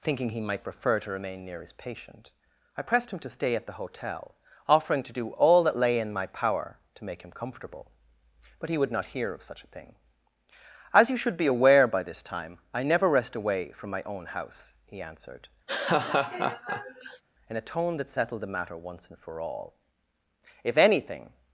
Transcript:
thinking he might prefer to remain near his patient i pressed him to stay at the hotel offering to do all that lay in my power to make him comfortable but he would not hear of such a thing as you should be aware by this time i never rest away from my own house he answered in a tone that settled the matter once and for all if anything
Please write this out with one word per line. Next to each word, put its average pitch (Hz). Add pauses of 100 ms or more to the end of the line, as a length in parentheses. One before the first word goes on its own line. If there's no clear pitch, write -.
thinking 127
he 113
might 104
prefer 110
to 104
remain 95
near 90
his 76
patient - (440)
i 139
pressed 240
him 175
to 127
stay 123
at 107
the 98
hotel 95 (340)
offering 151
to 120
do 117
all 170
that 160
lay 120
in 107
my 95
power 101 (160)
to -
make 92
him 90
comfortable - (680)
but 165
he 165
would 139
not 104
hear 113
of -
such -
a -
thing - (1000)
as 233
you 262
should 208
be 170
aware 131
by 95
this 82
time 85 (140)
i 123
never 175
rest 131
away 98
from 104
my 95
own 95
house - (120)
he 101
answered 78 (2000)
in 113
a -
tone 170
that 139
settled 113
the 101
matter 87
once 87
and 82
for 80
all 57 (880)
if 117
anything 147 (180)